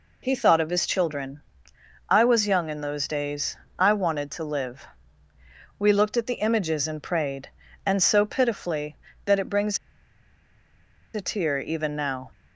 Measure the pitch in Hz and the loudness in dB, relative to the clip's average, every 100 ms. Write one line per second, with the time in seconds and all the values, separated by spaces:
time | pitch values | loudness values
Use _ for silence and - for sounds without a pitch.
0 | _ _ - 262 208 165 160 180 - 190 | _ _ -2 2 4 4 2 -2 -2 0
1 | 170 147 135 143 - - - _ - - | 0 -2 -8 -10 -18 -20 -20 _ -20 -20
2 | - 196 240 233 208 185 160 151 147 147 | 2 4 6 4 4 0 0 -4 -4 -4
3 | - 147 143 147 - - - - 196 214 | -4 -2 -2 -4 -8 -10 -20 0 2 2
4 | 175 151 143 - 156 147 127 127 - - | 0 -2 -6 -6 -4 -2 -4 -8 -20 -20
5 | _ _ _ _ - - - _ 208 202 | _ _ _ _ -20 -20 -20 _ 4 4
6 | 208 240 226 240 214 226 160 156 156 156 | 4 0 -2 -2 2 0 0 -2 -2 -6
7 | - 170 147 139 - _ - - - 196 | -2 -2 -2 -6 -12 _ -20 -6 -2 0
8 | - 208 208 - 247 208 180 156 151 - | 2 2 2 2 0 0 -4 -4 -4 -10
9 | - - - 196 - 202 208 202 _ _ | -20 -10 0 0 2 0 0 -4 _ _
10 | _ _ _ _ _ _ _ _ _ _ | _ _ _ _ _ _ _ _ _ _
11 | _ 214 - 208 160 139 135 160 151 147 | _ -8 -6 -2 0 0 -2 -4 -2 -2
12 | 143 131 131 _ _ | -2 -4 -8 _ _